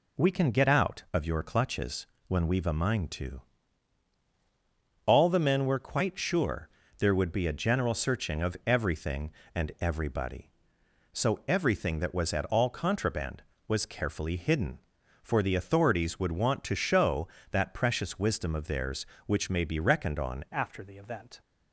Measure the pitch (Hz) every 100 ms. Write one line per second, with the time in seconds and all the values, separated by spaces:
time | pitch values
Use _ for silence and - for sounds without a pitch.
0 | _ - 170 185 156 110 135 143 98 -
1 | - 85 76 80 - 110 131 - 62 -
2 | - _ _ 92 82 92 85 78 90 110
3 | 80 - 67 67 _ _ _ _ _ _
4 | _ _ _ _ _ _ _ _ _ _
5 | - 123 170 175 147 135 131 135 - 143
6 | 185 - - 175 101 60 - _ _ -
7 | 104 95 90 85 85 76 110 127 120 113
8 | - 123 - 78 90 - - 123 107 78
9 | - 69 76 - - 85 78 - 87 78
10 | 76 69 64 62 - _ _ _ _ _
11 | _ - 117 104 - 185 160 101 90 78
12 | 80 90 82 76 73 110 123 - 170 202
13 | 87 73 69 - _ _ - 110 - -
14 | 73 - 80 87 - 156 78 65 _ _
15 | _ _ - 113 98 92 - 165 156 87
16 | 82 - 90 82 120 139 - 101 - 185
17 | 127 71 80 - - 98 92 - 120 -
18 | 95 - 104 107 85 78 76 69 65 67
19 | - - - 101 - 90 82 78 90 156
20 | - 73 65 64 - 151 120 - 101 98
21 | 101 110 120 - _ _ _